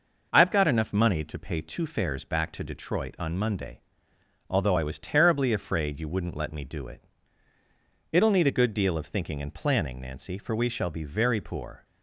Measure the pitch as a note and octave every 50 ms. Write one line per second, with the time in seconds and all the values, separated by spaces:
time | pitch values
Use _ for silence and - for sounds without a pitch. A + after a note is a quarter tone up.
0 | _ _ _ _ _ _ - C3 F3 - - G3+ F#3+ E3+ B2 A#2 A2 - - G#2
1 | A2+ A2+ F#2+ D#2 D#2 - - F#2 - - E2+ D#2+ D#2 - - - E3 D3+ - -
2 | F#2+ D#2 C2+ C2+ - _ D#2+ D#2+ D#2+ - - - D#2+ - D2 - - - A2 E2+
3 | C#2 C2+ - - F2 D#2+ E2 F#2 G#2 A2+ G#2 - C2 A#1 C2 - _ _ _ _
4 | _ _ _ _ _ _ _ _ _ _ F#2+ G2 F#2 G2+ F#2 E2+ D#2 D2 - -
5 | - - - D3 E3 F3 D#3+ C#3 C3+ B2 A2+ G2+ - - G2 E2+ D#2 D2 C#2+ C#2+
6 | D#2+ D2+ E2+ F#2+ E2+ F2 D2 D2 D2+ C#2+ D2+ D2+ C#2 C2+ - D2+ C2 A#1 A1+ -
7 | _ _ _ _ _ _ _ _ _ _ _ _ _ _ _ _ _ _ _ _
8 | _ _ - F3 G#3+ A3 G3+ F#3 D#3+ C#3+ - - B2 A#2+ G2+ G#2+ G2 F#2+ E2 D#2+
9 | D#2 - - G2+ E2+ - D#2 C#2+ C#2+ D2 - - - D3 C3+ A#2 E2 C2+ B1+ B1+
10 | C2 C2 C2 C#2 - - F#2 F#2+ - - A2+ A2 A#2+ A#2+ - - G2+ F2 D#2+ E2
11 | D#2 C#2+ D2+ G2+ A#2 B2 A#2+ G#2+ - - - D2+ A#1+ A1 A1 - _ _ _ _